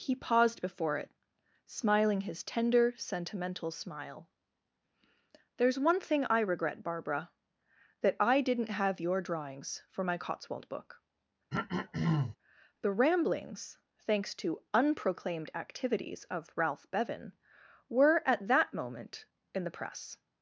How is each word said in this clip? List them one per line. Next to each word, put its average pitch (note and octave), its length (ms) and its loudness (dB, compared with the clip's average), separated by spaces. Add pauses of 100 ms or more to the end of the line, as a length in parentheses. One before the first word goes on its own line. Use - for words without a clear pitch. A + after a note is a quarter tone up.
He B3+ 140 -2
paused A#3 480 4
before D#3+ 340 -2
it, C#3 160 -8 (540)
smiling G#3 560 2
his F#3+ 200 -6
tender, A#3+ 540 2
sentimental F3+ 720 -6
smile. D3 600 -12 (1300)
"There's B3+ 200 4
one D#4+ 220 4
thing D4 300 0
I A3+ 100 2
regret, F3 420 0
Barbara E3 500 -4 (680)
that G3+ 180 4
I A#3+ 220 4
didn't B3 300 0
have G3 320 0
your F3 180 0
drawings D3 720 -6
for F#3+ 160 -4
my F3 120 0
Cotswold - 520 -8
book." - 320 -10 (1800)
The G3+ 80 0
Ramblings, A3+ 880 0 (220)
thanks G#3 340 0
to - 260 -4 (140)
unproclaimed F#3+ 800 0
activities - 680 -4
of E3+ 300 -8
Ralph D3+ 360 -2
Bevan, F#3 420 -4 (560)
were D4 380 6
at A3 200 0
that C4+ 280 2
moment B2 500 -8 (300)
in F#3 80 -2
the E3+ 100 -6
press. - 460 -10 (240)